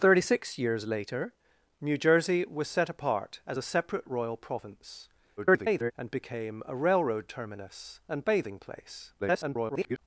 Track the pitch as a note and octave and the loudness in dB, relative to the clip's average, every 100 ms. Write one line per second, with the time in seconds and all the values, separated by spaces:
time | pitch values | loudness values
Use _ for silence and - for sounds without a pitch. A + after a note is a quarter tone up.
0 | F#3+ F#3 - A#3+ - - A#2+ A2+ G#2+ A2 | 8 8 6 0 0 -2 0 0 -2 -4
1 | G2+ B2+ G#3 _ _ _ _ _ D3 C#3+ | -2 -6 -6 _ _ _ _ _ -2 2
2 | D#3+ E3 E3+ F3 F3 D3+ D3 - E3 E3 | 6 6 4 -2 -2 -6 -2 0 0 -2
3 | C#3+ G#2 - - - C3+ - E3+ - - | -2 -2 -4 -14 -8 -6 0 -2 -2 -8
4 | - B2 A#2 A#2 - B2 G#2 G2 - - | -4 -4 -4 -6 -6 -8 -8 -18 -20 -20
5 | - _ _ - G#2 F#3 G#3 F3 A#2 - | -20 _ _ -2 4 4 4 0 -2 -4
6 | A#2+ C3+ - A#2+ A2 A2 - C3 D#3+ F#3+ | -6 -6 -6 -6 -6 -8 -8 0 2 4
7 | C#3+ A2 - - A2 G2+ G2 - - - | 2 -2 -6 -12 -10 -10 -14 -16 -18 -20
8 | - D3+ G#3+ G#3 A2 G2 - - - - | -8 -4 0 0 0 -10 -14 -14 -16 -20
9 | - _ G2 A2 D#3 B2 A2+ C#3 - B2+ | -20 _ 0 0 0 -2 -2 -2 -4 -4